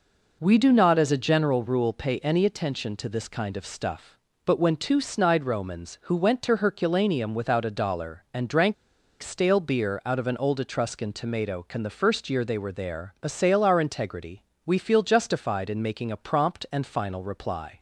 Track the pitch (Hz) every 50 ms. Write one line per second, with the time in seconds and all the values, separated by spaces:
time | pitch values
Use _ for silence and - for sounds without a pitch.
0 | _ _ _ _ _ _ _ _ 156 185 220 233 240 269 247 226 190 175 165 165
1 | 156 135 147 135 - - 156 156 156 147 135 123 113 117 127 127 120 117 110 -
2 | - 139 127 104 - 147 160 175 190 202 _ - 175 147 131 - - 110 104 -
3 | - 113 101 113 - - - - 110 101 92 98 - - - - - 98 80 -
4 | - - _ _ _ _ _ _ _ - 175 - 170 170 160 - - - 277 285
5 | 269 - - - 190 170 170 160 139 127 117 104 95 92 87 85 87 - - _
6 | _ - 180 170 170 208 247 247 - - 233 208 208 202 - - 180 165 170 185
7 | 208 208 170 127 110 107 110 113 117 - 123 117 113 110 104 110 110 98 92 85
8 | 82 82 80 90 _ _ - 127 123 110 143 156 175 214 208 _ _ _ _ _
9 | _ _ _ _ - - - - 185 180 196 202 165 143 135 123 110 101 98 -
10 | _ 123 127 127 113 123 127 - 135 139 143 131 127 - - 135 117 - - -
11 | 113 104 101 - - 117 117 113 107 101 95 90 87 _ - 120 107 104 - -
12 | 185 220 226 - - - 135 127 120 113 117 104 98 98 92 - 95 90 82 78
13 | 87 98 _ _ - 151 - - 190 180 190 208 214 196 180 170 156 147 - -
14 | 113 95 - 87 85 82 90 - _ _ _ _ _ 156 180 185 - - 220 220
15 | 190 - 220 233 - - 185 - - 123 104 95 95 98 104 110 110 113 110 -
16 | 123 117 107 - _ - - 147 147 175 - - - - - 143 135 - - 120
17 | 104 98 92 92 92 101 95 _ - 110 92 82 78 76 - _